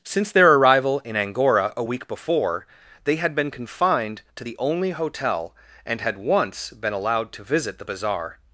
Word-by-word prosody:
Since 200 +2 -2
their 180 -5 +9
arrival 135 0 +6
in 110 -2 -9
Angora 105 +6 +2
a 120 - -2
week 120 0 -5
before, - - -2 0.4
they 150 - +2
had 170 -2 -1
been 145 -1 0
confined 120 - -1
to 125 - -12
the 120 -1 -10
only 170 +8 -1
hotel 155 - -4 0.3
and - - -4
had - - -2
once - - -1
been 105 - -5
allowed 110 +3 -2
to 105 - -13
visit 150 +9 -2
the - - -13
bazaar. - - -5
135 Hz, 175 wpm, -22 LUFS, 115-160 Hz, 0.4 s, their